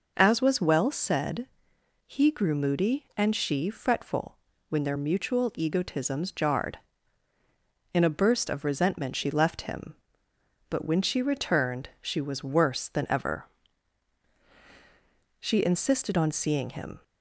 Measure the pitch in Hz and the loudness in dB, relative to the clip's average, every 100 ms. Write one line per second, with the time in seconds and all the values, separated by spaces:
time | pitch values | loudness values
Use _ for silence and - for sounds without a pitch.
0 | _ - 190 233 262 262 160 160 233 - | _ 4 4 6 2 2 4 4 4 -2
1 | - 147 147 170 254 _ _ _ _ _ | -2 0 0 -6 -10 _ _ _ _ _
2 | _ - 294 302 180 147 143 139 202 277 | _ 2 2 2 0 2 0 0 0 -2
3 | _ - 208 214 - 143 175 - - 233 | _ 0 0 0 -2 -2 -2 -4 -2 -2
4 | - 131 - _ _ _ _ 151 143 143 | -2 -4 -4 _ _ _ _ -2 0 -2
5 | 147 190 - 247 247 - 160 180 180 - | 0 -2 0 -2 -2 -2 -2 -2 -2 -4
6 | 127 139 185 - 151 139 - - _ _ | -2 -2 -4 -2 0 0 -2 -8 _ _
7 | _ _ _ _ _ _ _ _ _ 175 | _ _ _ _ _ _ _ _ _ 2
8 | 170 151 202 240 - 143 147 139 180 - | 2 4 2 2 -2 -2 -4 0 0 0
9 | 131 - 143 151 160 - - - - - | -6 -4 -2 2 2 0 -10 -10 -12 -18
10 | _ _ _ _ _ _ _ 160 - 170 | _ _ _ _ _ _ _ -6 0 0
11 | 190 254 262 277 - 160 127 123 - _ | 0 -2 -2 -2 2 2 2 -4 -12 _
12 | - 160 143 139 135 151 156 127 - 151 | -6 -4 -4 -6 0 2 2 0 -4 -4
13 | - 135 - 78 - _ _ _ _ _ | 0 -2 0 -6 -8 _ _ _ _ _
14 | _ _ _ _ _ - - - - _ | _ _ _ _ _ -20 -20 -20 -20 _
15 | _ _ _ _ - 220 - 180 - 269 | _ _ _ _ 0 2 2 0 2 0
16 | - 185 156 - 156 147 117 - - - | 2 0 0 0 -2 0 -2 -8 -12 -14
17 | _ _ | _ _